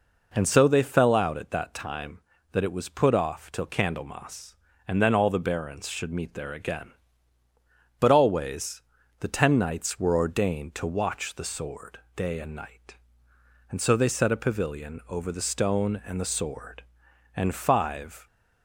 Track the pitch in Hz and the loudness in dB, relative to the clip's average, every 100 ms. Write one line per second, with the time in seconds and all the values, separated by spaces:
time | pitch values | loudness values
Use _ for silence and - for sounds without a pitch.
0 | _ _ _ - 95 135 139 139 135 - | _ _ _ 0 4 6 8 6 4 4
1 | 120 113 87 73 - 85 - - 80 73 | 6 4 2 -4 -6 -6 -6 -10 -8 -8
2 | 73 76 _ _ _ 98 92 90 - - | -10 -14 _ _ _ -2 -2 -4 -10 2
3 | 139 113 80 73 - - 82 - 95 78 | 2 4 0 -6 -12 -10 -6 -2 -2 -4
4 | 71 - - - - _ _ _ - 95 | -10 -14 -16 -18 -20 _ _ _ -4 2
5 | 110 110 104 95 87 87 73 71 - - | 4 6 4 2 0 -4 -6 -12 -10 -8
6 | 82 87 82 - 71 76 - 78 - _ | -6 -6 -6 -8 -10 -8 -6 -8 -10 _
7 | _ _ _ _ _ _ _ _ _ _ | _ _ _ _ _ _ _ _ _ _
8 | 120 147 127 87 69 69 - - _ _ | 6 8 6 2 -4 -8 -10 -12 _ _
9 | _ _ - - 143 139 85 85 - - | _ _ -8 2 4 4 2 -2 -6 -2
10 | 90 85 85 82 101 76 73 - 85 92 | 2 2 2 0 0 -2 -8 -6 -4 -2
11 | 101 - - - - - 78 - - - | -4 -4 -10 -10 -10 -8 -10 -10 -16 -20
12 | _ - 90 82 78 76 78 _ - - | _ -6 -4 -4 -8 -12 -14 _ -20 -20
13 | _ _ _ _ _ _ _ 92 - 113 | _ _ _ _ _ _ _ -4 2 2
14 | 127 - 113 113 131 107 82 73 76 80 | 2 2 0 2 -2 -2 -4 -4 -12 -14
15 | - 87 90 87 - - 101 101 101 104 | -8 -6 -6 -6 -6 0 0 2 0 -4
16 | - 92 92 - 78 - - - - _ | -6 -6 -4 -4 -4 -8 -14 -18 -20 _
17 | _ _ _ - 95 - - 123 78 73 | _ _ _ -2 -2 0 2 2 2 -6
18 | 78 - - _ _ _ | -12 -18 -20 _ _ _